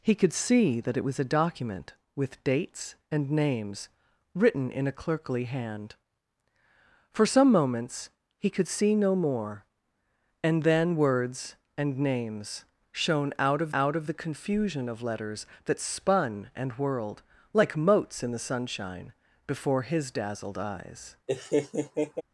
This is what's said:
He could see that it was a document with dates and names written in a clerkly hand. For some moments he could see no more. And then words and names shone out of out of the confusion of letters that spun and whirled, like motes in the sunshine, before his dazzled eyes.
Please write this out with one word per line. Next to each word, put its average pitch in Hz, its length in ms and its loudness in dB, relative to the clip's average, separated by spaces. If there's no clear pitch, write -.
He 220 140 4
could 185 180 4
see 185 480 4
that 123 160 -2
it 131 60 -2
was 131 160 -2
a 139 60 0
document 127 680 -2
with - 280 -6
dates - 520 -2
and 147 180 0
names 127 600 -2
written 156 380 2
in 135 160 -2
a 135 40 0
clerkly 135 540 -4
hand. 113 500 -8
For 214 160 4
some 262 240 8
moments 127 580 2
he 202 100 0
could 185 180 0
see 214 280 2
no 196 200 2
more. 117 480 -2
And 160 200 4
then 160 320 4
words 127 600 0
and 143 220 -2
names 120 680 -2
shone 143 460 0
out 139 240 2
of 156 120 -4
out 143 240 0
of 156 120 -4
the 160 140 -6
confusion 165 680 -2
of 113 140 -8
letters 110 440 -6
that - 120 0
spun 123 760 0
and 127 180 -4
whirled, 123 500 -4
like 208 240 4
motes 180 460 2
in 120 100 -4
the 117 60 -6
sunshine, 104 760 -8
before 135 360 -2
his 143 280 -4
dazzled 101 480 -6
eyes. 98 560 -10